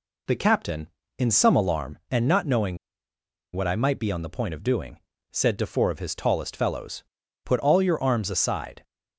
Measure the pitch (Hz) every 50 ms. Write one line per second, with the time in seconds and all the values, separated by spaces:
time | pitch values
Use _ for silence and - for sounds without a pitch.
0 | _ _ _ _ _ - 127 - - 208 226 - - - 80 78 80 - _ _
1 | _ _ _ - 127 120 104 - - 233 170 113 95 92 82 76 67 67 80 -
2 | _ _ 131 120 117 135 175 196 - 151 127 117 104 95 90 87 _ _ _ _
3 | _ _ _ _ _ _ _ _ _ _ - 92 95 90 90 107 127 143 139 -
4 | 113 104 92 85 82 82 - - 117 92 80 76 101 123 127 95 69 64 - _
5 | _ _ _ _ _ _ - - - 120 104 - 110 - - 135 113 92 82 -
6 | 90 80 - - - 120 98 82 - - - - 123 101 78 62 50 50 - -
7 | _ _ _ _ _ _ _ _ _ - 127 117 - 143 160 190 190 185 170 -
8 | 135 131 123 113 101 92 95 - - - 104 80 60 - - - _ _ _ _
9 | _ _ _